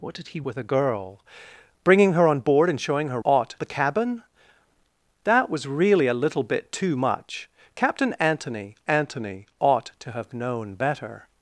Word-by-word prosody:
What - - -11
did 175 - -13
he 165 - -9
with 135 - -7
a 130 - -6
girl? 105 -6 -2 0.7
Bringing 190 +1 +7
her 170 0 +5
on 150 -3 +3
board 145 +6 +4
and 140 -9 -2
showing 150 0 -1
her 125 -2 -5
ought 135 -4 +2
the - - -5
cabin! 220 - -2 1.0
That 240 +4 +4
was 150 -3 -5
really 175 +2 +3
a 120 - +2
little 145 +2 -1
bit - - -4
too 185 -7 -2
much. 130 0 -3 0.3
Captain 270 -4 0
Anthony 120 -10 -2
Anthony 115 -10 -2
ought 135 -4 +2
to 120 - -13
have 115 -2 -10
known 120 -4 -6
better. - - -5
140 Hz, 170 wpm, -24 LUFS, 120-165 Hz, 1.0 s, Bringing